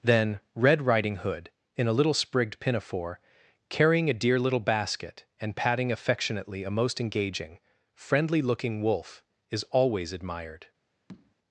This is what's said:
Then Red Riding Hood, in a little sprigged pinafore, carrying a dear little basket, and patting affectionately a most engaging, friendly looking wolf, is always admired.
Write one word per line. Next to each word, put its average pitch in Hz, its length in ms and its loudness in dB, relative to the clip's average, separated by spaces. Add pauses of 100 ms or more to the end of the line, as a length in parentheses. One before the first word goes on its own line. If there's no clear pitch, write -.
Then 110 360 4 (160)
Red 139 260 6
Riding 110 360 2
Hood, 87 340 -6 (240)
in 120 120 0
a 113 60 2
little 147 200 2
sprigged 120 460 0
pinafore, 92 600 -4 (500)
carrying 165 400 4
a 127 60 0
dear 120 240 2
little 127 200 2
basket, 107 680 -2 (140)
and 107 160 -6
patting 120 360 0
affectionately 101 720 -4
a 98 80 -6
most 117 280 -2
engaging, 98 600 -4 (340)
friendly 156 480 0
looking 120 400 -2
wolf, 104 420 -4 (280)
is 110 200 -6
always 110 400 0
admired. 85 560 -10 (840)